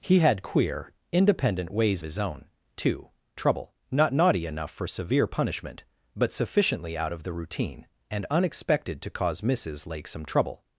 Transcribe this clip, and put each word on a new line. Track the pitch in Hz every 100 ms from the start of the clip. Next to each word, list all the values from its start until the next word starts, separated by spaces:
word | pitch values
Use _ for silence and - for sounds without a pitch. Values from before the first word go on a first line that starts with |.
He | - 185
had | 156 101
queer, | - 160 90 73 - _ _
independent | 175 190 180 120 92 87
ways | 104 110 92
his | 78 82
own, | 101 69 - _ _ -
too; | 143 71 - _ _
trouble, | - 147 87 - _ _
not | 131 151
naughty | 139 180 101 82
enough | 78 78
for | - 95
severe | - 87 139 110
punishment, | - 120 - 71 - _ _ _
but | 104 113
sufficiently | - 117 - 196 92 82 80
out | 80
of | 85
the | 82
routine | 85 82 - 95 62 - _ _
and | 104 -
unexpected | 156 185 - - 151 - 76
to | -
cause | - 90 82
Missus | 110 127 82 76 -
Lake | 78 -
some | 80
trouble. | 76 - 80 - _